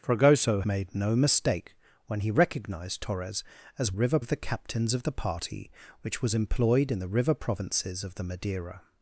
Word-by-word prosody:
Fragoso 125 -4 +5
made 100 -2 -3
no 100 +3 +1
mistake 135 +2 +3 0.3
when 105 -1 -4
he 110 +2 -1
recognized 100 - +1
Torres 100 0 -4 0.3
as - - 0
river 125 +9 +2
of 120 - -11
the - - 0
captains 115 +1 -2
of 125 - -2
the - - -2
party - - -6 0.3
which - - -5
was 115 -2 +1
employed 120 +5 +2
in 115 - -1
the 90 -1 -6
river 125 +9 +2
provinces 95 -1 -2
of 95 -1 -10
the 105 - -7
Madeira. 90 0 -6
105 Hz, 175 wpm, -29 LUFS, 95-125 Hz, 0.3 s, Fragoso